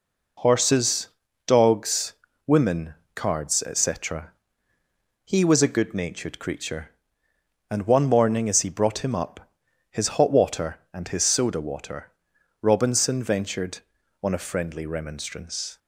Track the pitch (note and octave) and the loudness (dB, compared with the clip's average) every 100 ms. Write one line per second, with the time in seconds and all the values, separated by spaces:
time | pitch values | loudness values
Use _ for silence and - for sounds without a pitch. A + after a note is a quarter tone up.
0 | _ _ _ - B2 B2 - C3+ A#2+ - | _ _ _ 0 2 4 4 2 2 -4
1 | - _ _ _ - B2 A2+ G#2+ - - | -8 _ _ _ 4 6 6 4 0 -4
2 | - _ _ _ - D3+ A#2 E2+ D#2+ D#2 | -6 _ _ _ 2 2 2 -2 -6 -14
3 | _ - G#2 D#2+ D2 - - - - E2 | _ -6 -4 -4 -2 -4 -4 -2 -2 -4
4 | - D#2+ D#2 _ _ _ _ _ _ _ | -8 -10 -10 _ _ _ _ _ _ _
5 | _ _ _ F#3+ F3 D3 C#3 - A2 G2 | _ _ _ 2 4 4 4 2 -2 -4
6 | F2 - E2 - - - - D#2+ D#2 _ | -6 -8 -12 -8 -8 -8 -8 -10 -10 _
7 | _ _ _ _ _ _ _ G#2 G2 C3 | _ _ _ _ _ _ _ -6 2 4
8 | C#3+ A#2+ A2+ A2+ A2+ G2 G2 E2+ G#2+ - | 6 4 4 2 0 -2 -2 0 -2 0
9 | C#3 G2+ - - - _ _ _ _ - | -4 -4 -4 -10 -20 _ _ _ _ -6
10 | G#2+ - D3 C3+ F#2+ - E2 - _ F#2 | -4 2 4 4 2 -2 -8 -10 _ -14
11 | F2 F#2 - - B2 E2+ D2 C#2+ - D2 | -8 -2 0 0 -2 -4 -8 -10 -12 -14
12 | - _ _ _ _ _ G#2+ G#2 B2 A#2+ | -16 _ _ _ _ _ 4 4 4 0
13 | - C3 A2+ G2+ G2 - F#2 - _ _ | -2 -2 -2 -2 -2 -6 -8 -10 _ _
14 | _ _ G2 F2+ - F#2 E2+ D#2+ D#2 D#2+ | _ _ -4 -4 -4 -6 -6 -8 -8 -6
15 | D#2 D2+ - - E2+ - - - | -8 -10 -12 -12 -12 -10 -12 -14